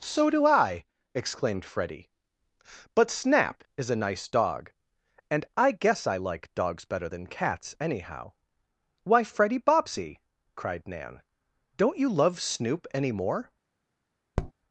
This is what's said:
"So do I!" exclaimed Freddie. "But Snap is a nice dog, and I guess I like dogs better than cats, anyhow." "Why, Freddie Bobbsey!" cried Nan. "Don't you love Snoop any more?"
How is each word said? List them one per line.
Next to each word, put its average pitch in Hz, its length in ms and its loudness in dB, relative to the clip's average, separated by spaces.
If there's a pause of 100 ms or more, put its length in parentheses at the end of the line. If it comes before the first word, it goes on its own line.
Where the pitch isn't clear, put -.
"So 302 280 2
do 302 160 4
I!" 123 360 4 (300)
exclaimed 110 500 -2
Freddie. 85 460 -6 (880)
"But 226 160 6
Snap 254 520 2 (140)
is 123 140 -4
a 120 40 2
nice 98 320 -2
dog, 85 440 0 (580)
and 151 160 -2 (100)
I 254 160 4
guess 214 360 0
I 98 100 0
like 92 380 -6
dogs 87 300 -2
better 90 220 -6
than 87 220 -10
cats, - 540 -6
anyhow." 90 500 -8 (720)
"Why, 226 220 4
Freddie 214 340 2
Bobbsey!" 254 600 0 (340)
cried 87 320 -8
Nan. 71 340 -12 (560)
"Don't 311 220 2
you 269 100 0
love 175 320 2
Snoop - 540 -4
any 139 160 0
more?" 110 400 -4 (1200)